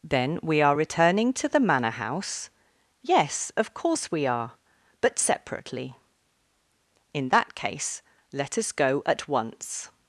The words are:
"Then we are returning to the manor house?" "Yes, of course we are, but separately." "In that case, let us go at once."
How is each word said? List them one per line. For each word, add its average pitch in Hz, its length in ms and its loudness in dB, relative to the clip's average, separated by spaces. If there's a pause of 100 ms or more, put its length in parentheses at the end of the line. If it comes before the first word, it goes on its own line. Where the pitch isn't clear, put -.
"Then 143 380 0
we 156 200 2
are 143 140 6
returning 175 600 4
to - 140 -4
the 294 120 2
manor 135 300 4
house?" 110 600 -6 (520)
"Yes, 240 560 0
of - 160 -2
course - 360 -2
we 151 160 -2
are, 120 280 -2 (480)
but - 180 0
separately." - 760 -4 (1160)
"In 135 160 -4
that - 240 2
case, - 480 -8 (300)
let 139 260 -4
us - 140 -4
go 139 340 0
at - 220 -2
once." - 640 -6 (180)